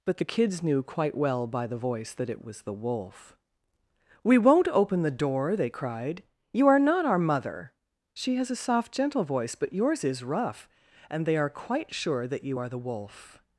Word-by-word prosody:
But 185 Hz, -, -1 dB
the 175 Hz, -, -1 dB
Kids 195 Hz, -4 st, 0 dB
knew 145 Hz, -4 st, +2 dB
quite 150 Hz, +2 st, -3 dB
well 130 Hz, -4 st, 0 dB
by 120 Hz, 0 st, -4 dB
the 120 Hz, -, -6 dB
voice 120 Hz, -2 st, -5 dB
that 125 Hz, -1 st, -5 dB
it 115 Hz, -, -8 dB
was 110 Hz, -2 st, -14 dB
the 105 Hz, -, -7 dB
Wolf. 110 Hz, -2 st, -7 dB, 0.9 s
'We 250 Hz, +3 st, +8 dB
won't 290 Hz, -, +8 dB
open 195 Hz, -, +3 dB
the 155 Hz, -, +1 dB
door,' 135 Hz, -, -1 dB
they 125 Hz, -, 0 dB
cried. 130 Hz, -, -6 dB, 0.3 s
'You 270 Hz, +5 st, +4 dB
are 275 Hz, 0 st, +9 dB
not 315 Hz, +5 st, +4 dB
our 185 Hz, -9 st, +3 dB
mother. 150 Hz, -5 st, -2 dB, 0.4 s
She 255 Hz, -1 st, -2 dB
has 255 Hz, 0 st, -2 dB
a -, -, -1 dB
soft 235 Hz, -2 st, 0 dB
gentle 275 Hz, -3 st, 0 dB
voice; 130 Hz, -7 st, -3 dB
but -, -, -4 dB
yours 265 Hz, -, 0 dB
is 130 Hz, -2 st, -2 dB
rough, 125 Hz, -, -4 dB, 0.4 s
and 155 Hz, +2 st, -3 dB
they 160 Hz, -1 st, +2 dB
are 145 Hz, -1 st, +1 dB
quite 250 Hz, -, -5 dB
sure 125 Hz, -8 st, -2 dB
that -, -, -6 dB
you 135 Hz, -2 st, -4 dB
are 125 Hz, 0 st, -5 dB
the 125 Hz, -, -8 dB
Wolf.' 115 Hz, -5 st, -10 dB
150 Hz, 205 wpm, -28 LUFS, -, 0.9 s, are